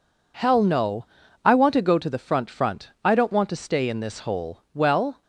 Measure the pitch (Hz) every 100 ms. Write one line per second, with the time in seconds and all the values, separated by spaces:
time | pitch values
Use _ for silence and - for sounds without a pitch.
0 | _ _ _ - 254 247 202 143 107 104
1 | - _ _ _ 196 254 277 277 180 170
2 | 156 127 - 143 117 - 123 92 - _
3 | 180 220 233 208 202 165 - 151 127 113
4 | 110 - - 95 82 85 _ 143 151 147
5 | 269 262